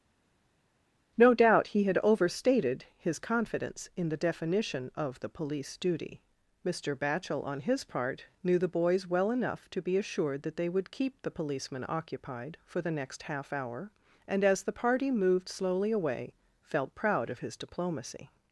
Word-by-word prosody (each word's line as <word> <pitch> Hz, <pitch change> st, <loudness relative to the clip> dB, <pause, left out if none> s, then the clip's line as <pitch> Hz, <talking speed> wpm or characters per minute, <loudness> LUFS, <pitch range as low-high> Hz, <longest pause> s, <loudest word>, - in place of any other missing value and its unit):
No 240 Hz, +2 st, +11 dB
doubt 230 Hz, -3 st, +8 dB
he 205 Hz, -2 st, +2 dB
had 190 Hz, -2 st, +3 dB
overstated 210 Hz, -, +3 dB
his 170 Hz, -6 st, -2 dB
confidence 230 Hz, -2 st, -2 dB
in 175 Hz, -4 st, -1 dB
the 155 Hz, -, -2 dB
definition 165 Hz, -, -1 dB
of 135 Hz, -4 st, -4 dB
the" -, -, -6 dB
Police 150 Hz, -4 st, -6 dB
Duty." 175 Hz, -4 st, -3 dB, 0.4 s
Mister 155 Hz, -5 st, -2 dB
Batchel, 145 Hz, +2 st, -2 dB
on 140 Hz, 0 st, -5 dB
his 255 Hz, -, 0 dB
part, -, -, -4 dB, 0.2 s
knew 180 Hz, -2 st, +4 dB
the 185 Hz, -, +2 dB
boys 175 Hz, +2 st, +2 dB
well 180 Hz, +3 st, +2 dB
enough 240 Hz, -3 st, -2 dB
to 190 Hz, -, -4 dB
be 180 Hz, +1 st, 0 dB
assured 145 Hz, -8 st, -1 dB
that 160 Hz, 0 st, -6 dB
they 170 Hz, 0 st, -1 dB
would 190 Hz, +1 st, -1 dB
keep 265 Hz, -1 st, -4 dB
the -, -, -4 dB
policeman 140 Hz, -5 st, -5 dB
occupied 140 Hz, -2 st, -7 dB
for 180 Hz, -, -4 dB
the 170 Hz, -1 st, -2 dB
next 140 Hz, -4 st, -6 dB
half 140 Hz, -3 st, -7 dB
hour, 140 Hz, -, -6 dB, 0.3 s
and 195 Hz, 0 st, 0 dB
as 195 Hz, -1 st, +5 dB
the 215 Hz, -, -2 dB
party 255 Hz, +4 st, +1 dB
moved 185 Hz, -4 st, +3 dB
slowly 190 Hz, +3 st, 0 dB
away, 215 Hz, -, -2 dB, 0.3 s
felt -, -, -3 dB
proud -, -, +1 dB
of -, -, -8 dB
his -, -, -8 dB
diplomacy. 175 Hz, -5 st, -7 dB
180 Hz, 165 wpm, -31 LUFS, 150-205 Hz, 0.4 s, No